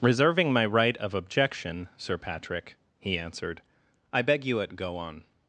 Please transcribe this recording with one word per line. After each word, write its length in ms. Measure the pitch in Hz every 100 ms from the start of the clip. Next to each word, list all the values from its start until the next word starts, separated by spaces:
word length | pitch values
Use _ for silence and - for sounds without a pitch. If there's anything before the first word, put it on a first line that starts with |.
"Reserving 500 | 120 120 151 170 165
my 140 | 123
right 320 | 110 113 117 -
of 160 | 104
objection, 760 | 98 87 - 135 - 90 85 90
Sir 220 | - - 87
Patrick," 580 | - 80 - 87 - - _ _
he 200 | 98 90
answered, 420 | 85 - 85 82 _ _ _ _ _
"I 120 | 127
beg 240 | 123 147 131
you 160 | 117
at 160 | 92 90
go 180 | 92 87
on." 280 | 82 78 _ _